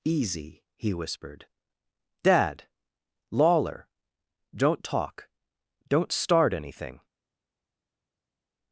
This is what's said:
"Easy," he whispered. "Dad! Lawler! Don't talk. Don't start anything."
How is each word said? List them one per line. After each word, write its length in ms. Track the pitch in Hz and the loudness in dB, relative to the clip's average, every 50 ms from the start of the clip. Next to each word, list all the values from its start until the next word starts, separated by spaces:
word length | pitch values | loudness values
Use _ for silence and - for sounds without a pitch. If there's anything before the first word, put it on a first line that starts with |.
| _ | _
"Easy," 600 | 156 165 156 123 95 85 82 73 78 80 _ _ _ _ | 0 0 0 -2 -2 -6 -8 -10 -12 -18 _ _ _ _
he 160 | _ - 107 92 | _ -4 -2 -2
whispered. 540 | 85 82 - - - - 73 73 73 - _ _ _ _ _ _ _ _ _ _ _ _ _ _ _ - | -2 -4 -8 -8 -12 -12 -16 -16 -16 -20 _ _ _ _ _ _ _ _ _ _ _ _ _ _ _ 2
"Dad! 460 | 190 185 151 101 76 73 - - _ _ _ _ _ _ _ _ _ _ _ _ _ | 4 4 4 4 0 -2 -10 -20 _ _ _ _ _ _ _ _ _ _ _ _ _
Lawler! 580 | - 117 151 170 180 160 110 78 - - - _ _ _ _ _ _ _ _ _ _ _ _ _ - | 0 2 4 4 4 4 0 -2 -6 -12 -18 _ _ _ _ _ _ _ _ _ _ _ _ _ -4
Don't 280 | - 135 147 165 - | 0 0 0 0 -2
talk. 440 | - - - 117 78 - _ - - _ _ _ _ _ _ _ _ _ _ _ _ | -6 -4 -4 -4 -4 -4 _ -20 -20 _ _ _ _ _ _ _ _ _ _ _ _
Don't 240 | _ 139 156 175 - | _ 0 0 0 -2
start 400 | - - - - 175 165 156 120 | -6 -8 -2 0 2 2 2 2
anything." 480 | 90 80 73 73 - - - 65 64 - _ _ _ _ _ _ _ _ _ _ _ _ _ _ _ _ _ _ _ _ _ _ _ _ _ _ _ _ _ _ _ _ _ _ | 0 -4 -8 -10 -12 -12 -12 -12 -12 -16 _ _ _ _ _ _ _ _ _ _ _ _ _ _ _ _ _ _ _ _ _ _ _ _ _ _ _ _ _ _ _ _ _ _